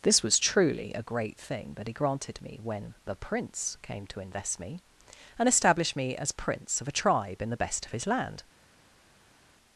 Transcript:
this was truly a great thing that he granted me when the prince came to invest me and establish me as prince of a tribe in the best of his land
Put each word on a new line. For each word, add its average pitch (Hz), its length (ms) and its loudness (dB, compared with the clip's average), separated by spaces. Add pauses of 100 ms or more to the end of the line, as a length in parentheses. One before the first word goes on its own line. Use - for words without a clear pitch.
this - 200 6
was 110 160 4
truly 131 560 4
a 110 80 -4
great 113 360 -4
thing - 380 -8
that 107 120 -8
he 117 60 -6
granted 139 480 -2
me 143 220 -12
when 113 300 -4 (100)
the 101 120 -6
prince - 680 -4
came 101 260 -8
to - 140 -8
invest 95 360 -6
me 104 220 -10 (580)
and 233 100 4
establish 170 480 6
me 131 200 -2
as - 160 -4
prince - 480 -4
of 123 80 -6
a 143 40 -4
tribe 107 500 2
in 110 80 -2
the 117 80 -2
best - 280 -2
of - 60 -10
his 120 160 -4
land 165 360 -2 (1300)